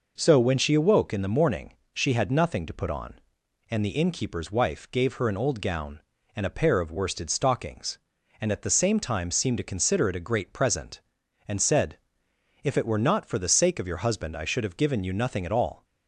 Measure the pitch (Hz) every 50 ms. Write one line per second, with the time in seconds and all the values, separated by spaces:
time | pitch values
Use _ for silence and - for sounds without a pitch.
0 | _ _ _ - - - 156 131 117 123 131 127 - - 147 151 151 190 214 156
1 | 85 - - 98 95 95 107 139 170 147 98 71 60 50 - _ _ _ _ -
2 | - 147 120 117 104 87 131 151 170 165 - 98 80 87 - - 101 80 73 67
3 | 57 58 - - _ _ _ _ _ _ _ _ _ _ 117 110 104 101 - 143
4 | 165 185 165 - 107 92 - 85 80 - 98 117 123 87 73 - - _ - 127
5 | 127 131 - - 131 110 101 92 123 147 135 104 98 101 87 80 76 73 73 -
6 | _ _ _ _ _ _ _ 107 98 90 - - 151 160 123 92 85 78 85 95
7 | 95 87 - - 87 78 - - - 131 123 - - 76 - - - - - _
8 | _ _ _ _ _ _ _ _ 113 107 101 - - - - - - 190 220 208
9 | - - 117 92 87 87 - - - 131 123 95 92 - 101 87 - - 202 185
10 | 135 98 87 90 85 - 117 107 90 _ _ - 135 123 - 78 64 - - -
11 | _ _ _ _ _ _ _ _ _ - 104 98 - - 151 139 98 78 - _
12 | _ _ _ _ _ _ _ _ _ _ _ _ - 147 - 143 107 113 110 104
13 | 110 151 202 220 - - - 107 90 87 - - 175 180 170 - 95 90 82 80
14 | - 120 107 - 85 78 78 78 80 - - 127 107 98 - - 147 147 139 107
15 | 92 92 92 101 120 127 - 104 90 82 104 120 107 76 - - _ _ _ _
16 | _